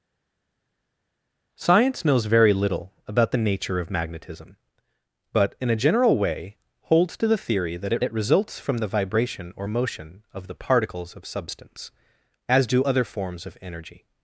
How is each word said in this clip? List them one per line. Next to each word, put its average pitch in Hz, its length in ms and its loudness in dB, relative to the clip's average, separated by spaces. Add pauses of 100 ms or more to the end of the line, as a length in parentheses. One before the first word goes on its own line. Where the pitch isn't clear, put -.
(1500)
Science 233 500 2
knows 131 200 2
very 110 280 6
little 95 400 0 (140)
about 110 240 2
the 135 60 0
nature 98 420 -2
of 85 120 -6
Magnetism, 82 680 -8 (760)
but 101 260 2
in 123 100 -2
a 117 60 2
general 175 420 2
way 90 400 -4 (260)
holds 170 340 2
to 226 100 0
the 214 100 2
theory 90 400 -2
that 101 160 -2
it 113 100 -2
it 120 100 -4
results 113 480 0
from 123 180 -4
the 110 100 -2
vibration 98 680 -2
or 101 120 -6
motion 104 680 -6
of 92 160 -12
the - 60 -10
Particles 104 640 -2
of 90 100 -16
Substance, - 640 -10 (580)
as 127 180 4
do 127 200 2
other 131 180 2
forms 92 420 -8
of 90 160 -12
Energy. 85 440 -14 (180)